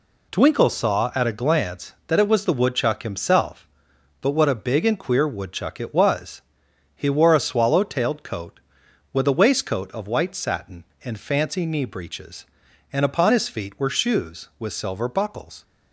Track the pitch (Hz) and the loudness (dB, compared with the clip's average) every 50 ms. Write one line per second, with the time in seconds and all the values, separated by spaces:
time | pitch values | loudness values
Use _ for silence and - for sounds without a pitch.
0 | _ _ _ _ _ _ - 180 240 302 294 - 180 120 - - - 110 101 101 | _ _ _ _ _ _ 2 4 4 4 6 4 2 2 2 0 0 0 2 2
1 | 113 120 - 131 123 117 104 107 120 143 165 156 104 90 90 - - - _ _ | 0 0 0 -2 -2 -2 -2 -2 0 0 0 0 0 -4 -6 -10 -14 -20 _ _
2 | _ - 160 180 208 202 220 202 185 - 147 120 123 127 123 - - 117 104 - | _ 0 2 2 4 2 2 0 2 -2 2 2 2 2 2 0 0 0 -2 0
3 | - 110 101 98 - - 185 170 92 80 - - _ _ _ _ _ _ _ _ | 0 0 0 0 2 2 2 2 2 0 -10 -16 _ _ _ _ _ _ _ _
4 | _ _ _ _ - 139 143 156 156 147 131 107 - 123 127 151 180 226 220 185 | _ _ _ _ -4 0 2 4 4 2 2 0 0 0 0 2 2 0 -2 -2
5 | - - 123 127 151 151 120 98 95 90 - - 101 80 - - 117 - - 156 | -2 0 2 2 2 0 -2 -6 -8 -8 -8 -8 -8 -8 -8 -8 -10 -2 2 2
6 | 196 196 117 85 80 - - - _ _ _ _ _ _ _ _ _ _ _ _ | 2 2 2 -2 -8 -16 -18 -20 _ _ _ _ _ _ _ _ _ _ _ _
7 | - 143 139 147 160 165 160 143 - - - 120 113 117 143 180 208 208 - 139 | -2 -2 2 4 6 6 6 4 2 0 0 2 2 4 4 2 0 0 -2 -2
8 | 117 127 151 - _ - - 87 85 92 _ _ _ _ _ _ _ _ _ _ | -2 -2 -4 -6 _ -8 -8 -8 -8 -12 _ _ _ _ _ _ _ _ _ _
9 | _ _ - 135 127 139 135 143 190 262 269 - - - - 95 98 95 - 113 | _ _ -2 0 2 2 4 4 4 4 4 0 -2 -4 -4 -4 -4 -6 -10 -12
10 | 98 101 113 131 170 185 - - - - 95 85 - - 90 85 - _ _ _ | -6 -4 -2 -2 -2 -4 -6 -8 -4 -4 -4 -4 -6 -12 -18 -18 -18 _ _ _
11 | - 127 113 104 - - 143 143 156 151 - 190 175 160 160 151 135 104 - 95 | -10 -10 -10 -10 -6 -4 -2 -2 -2 -2 -4 -6 -4 -4 -2 -4 -4 -4 -6 -10
12 | 87 85 - - - 87 - - - _ _ _ _ _ _ _ _ _ - 139 | -10 -10 -12 -14 -16 -16 -18 -20 -20 _ _ _ _ _ _ _ _ _ -2 -2
13 | 143 135 - - 170 202 247 226 - - - 117 98 101 - _ 139 135 - - | -2 0 2 2 2 4 2 2 0 -4 -6 -8 -8 -8 -6 _ -4 -2 -2 -2
14 | - 233 240 156 87 80 82 - - _ _ _ 113 107 - - - 98 92 95 | -2 0 0 -2 -2 -4 -12 -16 -20 _ _ _ -8 -8 -6 -6 -6 -6 -4 -4
15 | 117 127 - 190 208 208 - - - 85 - - _ _ _ _ _ _ | -6 -2 -2 -2 -2 -2 -6 -14 -16 -14 -20 -20 _ _ _ _ _ _